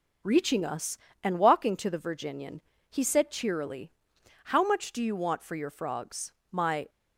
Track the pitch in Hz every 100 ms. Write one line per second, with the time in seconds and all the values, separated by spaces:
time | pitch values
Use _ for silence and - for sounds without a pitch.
0 | _ _ 190 285 - 233 156 165 - -
1 | - _ 196 180 208 339 240 190 202 170
2 | 170 160 147 139 139 160 _ _ _ -
3 | 254 294 302 - 226 170 143 135 165 _
4 | _ _ _ _ - 285 392 403 - 240
5 | 233 196 175 160 - 165 147 - 151 123
6 | - - - _ _ 180 165 156 - _
7 | _